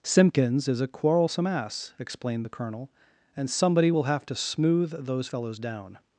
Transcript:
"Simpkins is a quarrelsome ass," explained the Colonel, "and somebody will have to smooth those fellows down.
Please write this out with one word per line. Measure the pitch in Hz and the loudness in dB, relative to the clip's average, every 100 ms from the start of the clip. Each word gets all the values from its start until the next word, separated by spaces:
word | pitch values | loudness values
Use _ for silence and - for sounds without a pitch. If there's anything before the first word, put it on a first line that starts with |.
"Simpkins | - - 185 147 123 131 139 | 4 6 6 6 2 0 0
is | 120 | -2
a | 131 | -4
quarrelsome | - 151 170 165 - 185 | 0 2 4 2 0 -4
ass," | 170 107 - - - | -4 -6 -10 -14 -14
explained | 131 - 123 117 | -14 -8 -6 -4
the | 113 | -6
Colonel, | - 117 110 135 _ _ _ _ | -8 -8 -8 -14 _ _ _ _
"and | - 131 | -8 -6
somebody | - 185 170 170 | 0 2 4 4
will | 160 | 2
have | 131 147 - | 0 -2 -4
to | |
smooth | 131 - - 156 170 170 160 131 | -8 -6 0 2 2 0 -6 -4
those | 131 | -4
fellows | 123 127 117 110 | -4 -6 -8 -8
down. | 117 110 95 98 _ | -8 -8 -12 -20 _